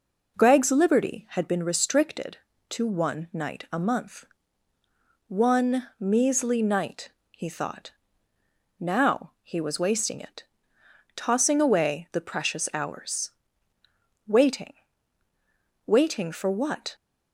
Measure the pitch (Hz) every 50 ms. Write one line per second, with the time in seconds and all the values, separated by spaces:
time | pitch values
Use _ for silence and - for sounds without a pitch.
0 | _ _ _ _ _ _ _ - - 240 269 294 254 - 269 277 349 330 302 226
1 | - - - 208 - _ - 185 165 - 180 175 170 170 175 - - - - 277
2 | 311 311 - - - - - - _ _ _ _ _ _ - - 233 226 202 170
3 | 165 147 - 151 165 165 - 165 151 143 - - - _ - 165 175 214 247 226
4 | - - - - - _ _ _ _ _ _ _ _ _ _ _ _ _ _ _
5 | _ _ _ _ _ _ 185 190 226 247 247 254 247 247 247 254 247 - _ _
6 | 196 190 208 226 254 269 262 - 254 233 247 233 220 208 208 196 170 - - -
7 | - - _ _ _ _ _ _ 180 160 - - - - - - _ - _ _
8 | _ _ _ _ _ _ _ _ _ _ _ _ _ _ _ _ 175 170 180 233
9 | 277 233 - - - - _ _ _ - - 170 156 151 151 - 175 190 226 220
10 | - - - - - - _ - - _ _ _ _ _ _ _ _ - - _
11 | _ _ _ - - - 233 254 - - 294 294 302 277 214 170 156 147 147 156
12 | 170 _ - 170 170 - - 170 151 - - 160 - - - 151 147 - - -
13 | - - - - - - _ _ _ _ _ _ _ _ _ _ _ _ _ _
14 | _ _ _ _ _ 208 208 233 285 269 - - - - - _ _ _ _ _
15 | _ _ _ _ _ _ _ _ _ _ _ _ _ _ _ _ _ - 196 247
16 | 311 311 - - 175 165 160 - - 190 196 202 262 208 - - _ - - _
17 | _ _ _ _ _ _